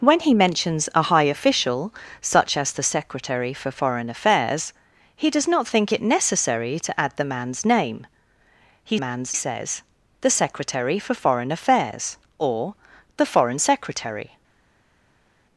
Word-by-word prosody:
When 300 +7 +6
he 300 -5 +4
mentions 170 -6 +2
a 160 - +6
high 155 -3 +5
official, 145 - +1 0.3
such - - +3
as 140 -2 0
the - - -7
Secretary 130 -4 -2
for 135 - -7
Foreign 125 -3 -3
Affairs, 210 - +1 0.4
he 310 - +1
does 300 0 0
not 335 -7 +2
think 220 -2 +1
it - - +1
necessary 180 - +1
to - - -5
add 140 - -1
the 145 - -1
man's 125 +3 -5
name; 240 +1 +1 0.7
he 220 - -1
man's 125 -6 -4
says - - -3 0.4
"the 265 - +2
Secretary 145 - 0
for 255 - -3
Foreign 130 - 0
Affairs" 210 +11 0 0.2
or - - -3 0.4
"the 300 0 +3
Foreign 125 - +2
Secretary." 280 - -1
155 Hz, 140 wpm, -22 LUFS, -, 0.7 s, When